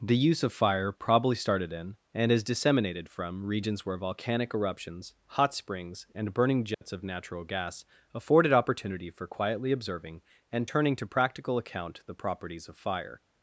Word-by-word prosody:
The 120 0 +4
use 160 +5 +5
of 135 -5 +2
fire 100 -1 +2
probably 115 +4 +4
started 95 -6 0
in 85 +4 -9 0.2
and 115 +1 +2
is 115 -2 +5
disseminated 110 - +2
from 90 +6 -7
regions 105 0 -2
where 95 -1 -3
volcanic 115 +6 -2
eruptions, 90 -4 -4
hot 140 0 +3
springs, 90 -3 -8
and 105 -1 -4
burning 125 0 +4
jets 110 0 -7
of 100 -2 -8
natural 90 -2 -7
gas 80 - -5 0.3
afforded 155 +6 +6
opportunity 100 -9 +2
for 90 +2 -10
quietly 115 +8 -2
observing 85 -10 -4 0.3
and 120 0 -1
turning 150 +1 +2
to 120 -3 -7
practical 130 +2 +1
account 90 -7 -6
the - - -11
properties 85 -1 -7
of - - -18
fire. - - -5
105 Hz, 165 wpm, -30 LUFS, 90-120 Hz, 0.3 s, afforded